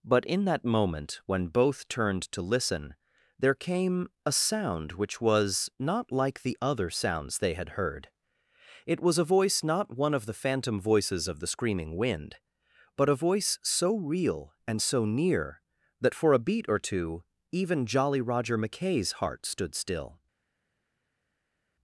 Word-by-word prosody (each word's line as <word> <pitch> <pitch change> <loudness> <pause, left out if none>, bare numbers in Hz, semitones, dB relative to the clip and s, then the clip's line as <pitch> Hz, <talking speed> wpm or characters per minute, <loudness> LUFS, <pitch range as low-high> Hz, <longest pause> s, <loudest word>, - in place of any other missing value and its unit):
But 125 -1 +4
in 185 +4 +1
that 160 -8 0
moment 100 -11 0
when 95 -2 -1
both 130 - +2
turned 100 -7 -1
to 100 - -5
listen 95 - -1 0.4
there 135 +1 +4
came 180 +3 -1 0.2
a 150 - 0
sound 140 - +2
which 105 +3 -4
was 105 -4 +3
not 225 - -2
like 135 +1 -1
the 125 -3 -2
other 120 - -1
sounds - - -2
they - - 0
had - - -7
heard. - - -5 0.8
It 165 - 0
was 175 0 +3
a 175 +1 +3
voice 195 -1 +5
not 160 - -1
one 145 +2 +2
of 130 -6 -1
the 110 - -5
phantom 130 -5 -2
voices 100 -4 +2
of 85 -5 -7
the - - -7
screaming 90 -9 -2
wind, 110 -9 -2 0.6
but 140 +1 +4
a 145 - +6
voice 175 +7 +2
so 185 +6 +3
real 155 - -2
and 110 -1 -2
so 120 0 +2
near 150 +12 0 0.4
that - - +3
for 160 -3 +4
a 130 - +7
beat 210 - -2
or 105 - +4
two 85 -3 -4 0.3
even 175 -7 0
Jolly 135 +3 +2
Roger 120 -1 -1
McKay's 110 - -1
heart - - -4
stood - - -4
still. - - -5
125 Hz, 160 wpm, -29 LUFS, 105-165 Hz, 0.8 s, a